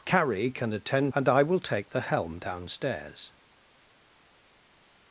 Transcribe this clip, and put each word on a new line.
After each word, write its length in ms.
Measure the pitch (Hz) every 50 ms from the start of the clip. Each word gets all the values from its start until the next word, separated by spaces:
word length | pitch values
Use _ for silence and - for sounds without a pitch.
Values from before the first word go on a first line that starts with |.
| _
Carrie 460 | - 175 185 160 135 104 92 113 131
can 240 | 127 - 123 113 107
attend 400 | 101 - - 135 135 143 139 -
and 160 | 143 131 139
I 120 | 127 139
will 180 | 147 156 185 180
take 300 | - - 120 101 98 -
the 120 | - 131
helm 360 | - - 160 127 87 85 82 87
downstairs." 920 | - 98 90 87 90 - - - 156 135 107 76 73 73 71 - - - - _ _ _ _ _ _ _ _ _ _ _ _ _ _ _ _ _ _ _ _ _ _ _ _ _ _ _ _ _ _ _ _ _ _ _